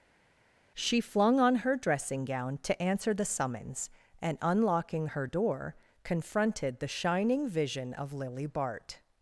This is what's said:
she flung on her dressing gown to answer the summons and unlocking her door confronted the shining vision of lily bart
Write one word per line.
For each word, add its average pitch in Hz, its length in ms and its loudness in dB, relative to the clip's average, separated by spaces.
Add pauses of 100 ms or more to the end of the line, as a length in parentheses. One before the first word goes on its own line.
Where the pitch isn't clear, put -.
(760)
she - 240 2
flung 220 380 4
on 254 240 6
her 262 140 2
dressing 143 480 0
gown 131 380 -4
to - 200 0
answer 202 320 2
the 202 120 0
summons - 640 -4 (320)
and 165 180 -2
unlocking 170 680 2
her 147 220 -4
door 151 520 -2 (280)
confronted 175 760 0
the 143 80 -4
shining 226 600 2
vision 135 460 -2
of 139 180 -6
lily 135 360 -6
bart 135 520 -4 (220)